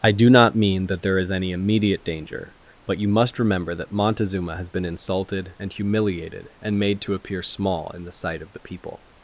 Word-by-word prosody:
I 110 - +7
do 115 +4 +7
not 120 -3 +9
mean 95 -4 +2
that 95 -2 -4
there 95 -1 +2
is 95 -1 -2
any 95 -1 -2
immediate 100 +2 +1
danger, 80 -2 -8 0.3
but - - -1
you 105 0 -2
must 115 +4 +2
remember 95 -7 0
that 85 - -9
Montezuma 100 -4 -1
has 90 -1 -9
been 90 0 -4
insulted 95 +2 -5
and 100 -1 -7
humiliated, 100 -5 -3
and 105 -1 -1
made 100 0 0
to 100 -1 -2
appear 95 -1 -6
small 95 -3 -2
in 90 0 -13
the 90 - -14
sight - - -6
of - - -17
the - - -15
people. - - -14
95 Hz, 210 wpm, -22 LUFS, 90-105 Hz, 0.3 s, not